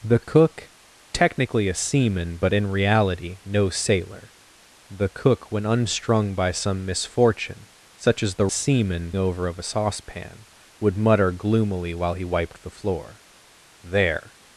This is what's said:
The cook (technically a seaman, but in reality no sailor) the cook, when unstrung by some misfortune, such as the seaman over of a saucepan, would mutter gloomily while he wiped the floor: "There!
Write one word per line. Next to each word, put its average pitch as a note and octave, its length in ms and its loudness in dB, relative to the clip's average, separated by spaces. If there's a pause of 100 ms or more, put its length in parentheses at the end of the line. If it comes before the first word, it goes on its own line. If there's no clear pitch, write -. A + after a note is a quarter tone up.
The A#2 160 4
cook - 520 2 (420)
(technically B2 540 0
a F2+ 80 -2
seaman, F#2+ 640 0
but F#2 180 2
in G#2 100 2
reality G2 800 0
no G2 240 2
sailor) - 640 -2 (560)
the G2 200 -2
cook, - 420 0
when G#2 120 -4
unstrung A2 720 0
by F#2 160 0
some F#2+ 380 -4
misfortune, - 840 -2 (240)
such - 280 0
as G2 100 -2
the G2+ 160 0
seaman F#2 640 0
over F2+ 320 0
of F2 120 -6
a F2 100 -10
saucepan, - 800 -6 (320)
would G2+ 180 2
mutter G#2 340 4
gloomily F#2+ 600 0
while F2 220 -2
he F#2 100 -6
wiped F2 380 -4
the F#2 80 -12
floor: E2 560 -6 (560)
"There! F2+ 560 0 (180)